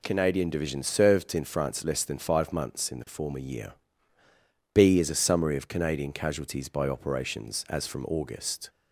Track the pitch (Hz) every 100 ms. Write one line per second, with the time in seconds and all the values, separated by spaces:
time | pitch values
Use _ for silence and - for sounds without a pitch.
0 | - 98 92 92 87 76 73 69 69 -
1 | 104 98 - 85 71 - 71 - 78 73
2 | - 71 - 80 80 85 65 - - 64
3 | - - 76 67 65 62 50 - _ _
4 | _ _ _ _ _ _ _ 104 98 90
5 | 80 80 - 87 78 71 - 90 82 76
6 | 71 - 78 76 71 69 67 73 67 65
7 | - 65 64 - 55 - - 76 - -
8 | - 80 73 - - - - _ _